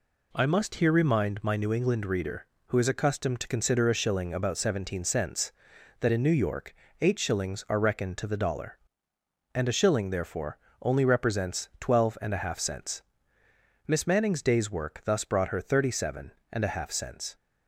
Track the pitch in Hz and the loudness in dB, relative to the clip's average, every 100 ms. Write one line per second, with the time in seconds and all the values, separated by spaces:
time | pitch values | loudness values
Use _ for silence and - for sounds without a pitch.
0 | _ _ _ - 131 180 214 - 160 165 | _ _ _ -2 2 2 0 0 4 4
1 | 156 110 104 101 107 107 104 113 123 117 | 4 4 2 -2 -2 0 0 0 0 0
2 | 101 95 76 64 - _ _ 123 120 - | 0 -2 -2 -6 -14 _ _ 2 2 2
3 | 147 - 135 123 - 117 - 120 117 117 | 0 0 -4 -2 -4 -4 0 2 4 2
4 | 113 95 87 87 98 85 113 98 90 95 | 0 0 -2 -2 -2 -2 -2 -4 -6 -6
5 | 87 127 85 - - _ _ - - _ | -2 -2 -2 -4 -8 _ _ -20 -20 _
6 | 120 117 139 165 82 69 - _ _ _ | 0 2 2 2 2 -2 -10 _ _ _
7 | 170 208 - 104 95 98 - 107 107 - | 0 0 -2 0 -2 -6 -2 2 2 0
8 | 95 90 104 104 95 73 - - _ _ | -6 -6 -6 -2 -2 -2 -10 -16 _ _
9 | _ _ _ _ _ 127 127 - 202 135 | _ _ _ _ _ -2 0 4 4 4
10 | 95 92 82 85 76 - _ _ - 135 | 0 -4 -4 -6 -6 -8 _ _ 0 2
11 | 127 123 120 104 92 - - - - 120 | 4 4 2 -2 -4 -6 -12 -10 2 4
12 | 113 - 107 95 90 82 - 69 - - | 2 -2 -6 -4 -4 -6 -6 -8 -10 -12
13 | _ _ _ _ _ _ _ _ - 151 | _ _ _ _ _ _ _ _ -4 -2
14 | - 190 214 160 - 117 104 92 76 - | 2 0 2 0 2 2 2 -4 -6 -6
15 | - 107 - 101 92 95 - 135 135 - | -2 -2 0 0 0 -2 0 2 2 -2
16 | 80 69 71 _ _ - 104 90 76 - | -6 -6 -14 _ _ -4 -2 -2 -6 -8
17 | 62 - - - _ _ | -8 -10 -14 -14 _ _